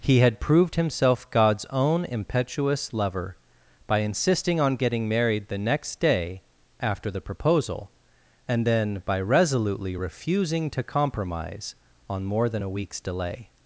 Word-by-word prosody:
He 135 -2 +5
had 120 -2 +5
proved 165 +3 +4
himself 130 -6 +2
God's 110 -3 +4
own 150 +6 +2
impetuous 125 - -2
lover 95 -4 -3 0.5
by 105 - +2
insisting 165 - +1
on 135 -2 +3
getting 120 -3 0
married 110 -2 +1
the 100 - -4
next 120 +9 -2
day 95 - +1 0.4
after - - -3
the - - -5
proposal, 135 - -1 0.6
and 120 -2 0
then 105 -4 +1
by 95 -1 -1
resolutely 105 - +2
refusing 160 - -2
to 130 - -4
compromise 105 - -3 0.3
on 95 0 -5
more 110 +4 +1
than 110 -3 -4
a 100 - -5
week's 100 0 -6
delay. 90 +3 -6
115 Hz, 140 wpm, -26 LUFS, 100-140 Hz, 0.6 s, He